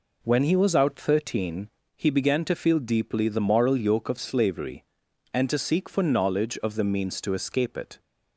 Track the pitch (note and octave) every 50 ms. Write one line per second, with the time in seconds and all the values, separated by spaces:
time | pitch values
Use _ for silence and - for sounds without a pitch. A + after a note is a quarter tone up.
0 | _ _ _ _ _ A2 A#2 B2+ C#3 D3+ F#3 F#3 G3 G3 E3 D3 C#3 C#3+ C#3 -
1 | - - D3 D#3 - - - A2 F#2 F2 D#2+ F2+ G#2 - _ _ _ _ _ _
2 | - D#3+ C3+ C#3 C3 C#3 C#3 D#3 E3 - F3 - - E3 E3 D#3 B2+ A2 A#2 A2+
3 | A2 _ - A2 A2 A2 G#2 A2 G#2 G2+ G#2+ A2+ A#2+ C3 C3+ B2+ G#2 G#2 G#2+ A2+
4 | - - B2+ - - - - B2+ A2+ G2 E2+ E2+ D2+ C2 C2 D2 _ _ _ _
5 | _ _ _ _ _ _ - B2 C3 B2+ - C#3+ - - D#3 F#3 - - - G3+
6 | F#3 D#3+ B2+ G#2 F#2 G2 F#2 G2 A2 A#2 - - - A2 G#2 A2 G#2 G2+ G2 G2
7 | F#2+ F#2+ - - - G2+ F#2+ F#2 - - - C3 B2+ A2+ _ C#2 - _ - _
8 | _ _ _ _ _ _ _